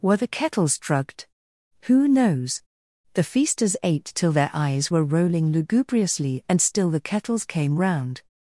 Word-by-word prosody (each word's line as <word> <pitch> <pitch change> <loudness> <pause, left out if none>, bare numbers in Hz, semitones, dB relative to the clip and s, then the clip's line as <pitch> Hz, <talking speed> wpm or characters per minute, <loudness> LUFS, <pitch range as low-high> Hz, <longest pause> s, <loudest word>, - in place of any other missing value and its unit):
Were 200 +2 +4
the 245 +3 -3
kettles 215 - 0
drugged? 140 -3 -4 0.6
Who 260 +3 +4
knows? 190 - +2 0.5
The - - +1
feasters 255 - +1
ate 160 -5 -2
till 170 -2 0
their 145 -2 +2
eyes 145 -1 -1
were 165 -2 +2
rolling 165 +1 +1
lugubriously; 165 - 0
and 180 -2 +3
still 195 -1 +3
the 160 -3 -2
kettles 210 +2 -3
came 145 -3 -2
round. 155 -8 -2
170 Hz, 150 wpm, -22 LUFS, 145-220 Hz, 0.6 s, Were